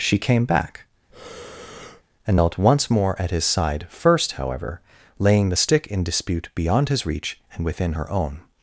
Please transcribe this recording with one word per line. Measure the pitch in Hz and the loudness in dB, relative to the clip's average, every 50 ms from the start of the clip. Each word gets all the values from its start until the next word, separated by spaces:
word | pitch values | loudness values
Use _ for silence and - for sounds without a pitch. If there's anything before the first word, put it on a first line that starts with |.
She | - - 110 | 2 2 0
came | 101 - - 123 117 120 | 0 2 2 2 2 4
back, | 135 85 76 - - _ - - _ _ _ _ _ - - - - - - - - - - - - - - - - - - _ _ _ _ _ | 2 2 0 0 -2 _ -20 -20 _ _ _ _ _ -20 -20 -20 -18 -18 -18 -18 -18 -18 -18 -18 -18 -18 -18 -18 -20 -20 -20 _ _ _ _ _
and | - 101 | 2 4
knelt | 90 85 85 - | 4 4 2 2
once | - 92 113 143 139 - - | 2 4 4 4 4 2 0
more | 120 107 98 95 92 - | 0 2 2 0 -2 -2
at | 92 82 | -4 -2
his | 92 82 - | -2 -2 -2
side | - - 95 82 78 73 76 82 - | -2 0 0 0 -2 -2 -4 -8 -12
first, | - - - 170 170 156 - - | -18 0 2 4 4 4 0 -4
however, | - - 67 65 64 64 - - 92 - _ _ _ _ - _ _ _ | -6 -6 -6 -6 -4 -6 -8 -10 -10 -12 _ _ _ _ -20 _ _ _
laying | 98 101 104 104 101 92 | 4 6 6 6 4 2
the | 90 | 2
stick | - - - 160 151 - | 0 2 2 2 0 0
in | - 101 95 87 | -2 -4 -2 -2
dispute | 87 - - - - 87 82 - - _ | -2 -4 -4 -2 -2 -4 -4 -4 -6 _
beyond | - 82 82 95 123 147 139 | -2 0 2 2 2 2 2
his | 143 127 - | 0 -2 -2
reach | 85 78 78 - - - _ _ _ - | -4 -4 -4 -6 -8 -12 _ _ _ -8
and | - 85 | -4 -4
within | 82 78 - 92 85 | -4 -2 0 -2 -2
her | 80 80 76 - | 0 -2 -4 -2
own. | 101 98 85 71 71 78 - _ _ _ | -2 -2 -2 -4 -6 -12 -16 _ _ _